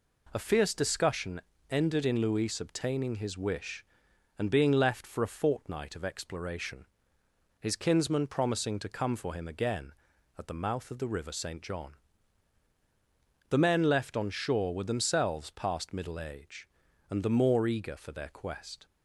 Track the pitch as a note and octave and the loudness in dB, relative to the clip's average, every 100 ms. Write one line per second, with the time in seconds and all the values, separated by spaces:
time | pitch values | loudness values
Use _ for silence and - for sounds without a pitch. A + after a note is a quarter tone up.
0 | _ _ - - - A3 G3 - D3 - | _ _ -8 -8 2 4 4 2 -2 2
1 | E3 - F#2+ F2 _ _ _ C3+ D#3+ D3+ | 2 0 -6 -8 _ _ _ 0 2 2
2 | C#3 A#2+ A2 G#2+ A2+ - G#2+ - B2 C3+ | 2 2 2 2 0 -2 -8 -4 -2 -2
3 | C3 A2 G#2+ F#2 G2 E2+ - - _ _ | -2 -4 -6 -2 -2 -2 -6 -12 _ _
4 | _ _ _ - G#2+ C3+ D3 C3+ C3 A#2+ | _ _ _ -6 2 4 6 6 4 2
5 | - - A2+ - D3+ C3 - D#2+ D2 E2 | -8 -2 -2 2 2 2 -4 -8 -8 -6
6 | F#2 - - F2+ F2 E2+ - C2 - _ | -6 -6 -10 -6 -4 -6 -8 -10 -20 _
7 | _ _ _ _ _ _ A2 - E3+ E3 | _ _ _ _ _ _ -6 0 4 4
8 | C#3+ D3+ C#3+ - B2+ A2+ A2+ G#2 G#2 - | 4 0 0 0 0 0 -2 -4 -6 -4
9 | B2+ A#2 F2+ E2+ E2 D#2 A#2+ G2 C#2 - | -2 -2 -4 -6 -8 -2 -2 -2 -6 -18
10 | _ _ _ - - E2 G2 A#2+ - B2 | _ _ _ -16 -10 -4 -2 -4 -6 -6
11 | B2+ G2 D#2+ - E2+ E2 - F#2 C#2 D2+ | -2 -2 -4 -8 -6 -8 -8 -8 -8 -16
12 | _ _ _ _ _ _ _ _ _ _ | _ _ _ _ _ _ _ _ _ _
13 | _ _ _ _ _ C3 E3+ E3+ D#3+ C#3 | _ _ _ _ _ 4 6 6 6 4
14 | C3 A2+ G#2 - - A#2+ F#2 F2 G2 A#2+ | 2 -2 -2 -2 0 2 2 -2 -2 0
15 | - E3+ A2 D#2 - - G2+ F2 - F#2+ | 2 2 2 -2 -8 -4 -2 -2 -4 -6
16 | F2 E2 D#2 C#2+ C#2+ - - _ _ _ | -6 -6 -8 -10 -14 -18 -18 _ _ _
17 | _ G2+ A2 A#2 C3 B2 A2+ A2+ F#2 C#2 | _ 0 2 4 6 4 2 -2 -4 -10
18 | - D#2 C#2+ - F#2 D#2 - - - _ | -12 -10 -10 -8 -8 -8 -12 -18 -20 _